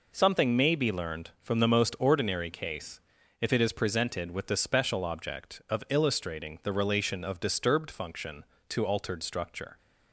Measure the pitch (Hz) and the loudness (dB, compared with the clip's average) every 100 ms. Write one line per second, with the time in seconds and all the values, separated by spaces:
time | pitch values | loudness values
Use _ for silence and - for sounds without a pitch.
0 | _ - 190 180 131 120 147 160 120 92 | _ 2 4 4 4 4 4 2 0 0
1 | 82 80 82 _ - 117 117 117 117 - | -2 -6 -8 _ -2 2 6 6 4 2
2 | 131 151 110 92 85 - 90 78 - - | 2 2 2 -2 -4 -6 -8 -8 -12 -18
3 | _ _ _ _ 113 123 117 - 110 110 | _ _ _ _ 0 4 2 2 0 2
4 | 117 - 85 90 - 104 - 127 131 101 | 0 -2 -4 -6 -2 -2 2 0 2 -2
5 | 87 80 - 71 - - - 110 - 147 | -2 -4 -6 -10 -12 -20 -4 -4 0 2
6 | 156 - 90 78 78 78 101 98 101 104 | 2 0 -4 -8 -8 -6 -2 0 2 2
7 | - 92 87 92 101 - 123 151 151 - | 0 -4 -4 -4 -2 0 2 0 -2 -10
8 | 85 - - 73 - _ _ - 90 101 | -10 -8 -10 -10 -16 _ _ -2 0 0
9 | - 87 - 90 82 - - - _ _ | -2 -6 -4 -4 -6 -8 -12 -14 _ _
10 | _ | _